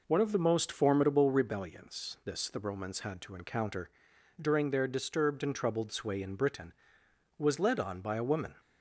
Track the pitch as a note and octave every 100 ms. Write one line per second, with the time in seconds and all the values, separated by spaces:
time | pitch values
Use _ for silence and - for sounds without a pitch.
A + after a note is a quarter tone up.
0 | _ D#3+ A3 G#3 E3 E3+ - - C#3+ C#3+
1 | D3 C#3+ C#3 C3+ A2+ G2+ B2 - - -
2 | - - - F#2 - - G2+ G2 F#2+ F#2+
3 | A2 F#2 - F#2 F2 A#2+ G#2+ F#2+ E2+ _
4 | _ _ _ - D3+ D3+ D3 C3+ C3 B2+
5 | - E3 D3+ C#3+ C#3+ C3+ A#2+ A2 A2 -
6 | A2 G2 F#2+ G2 C#3 - F2 _ _ _
7 | _ _ _ - D3 C#3+ G3+ B3+ G2 F#2
8 | G#2 A2 A#2+ D#3+ F#2 - _ _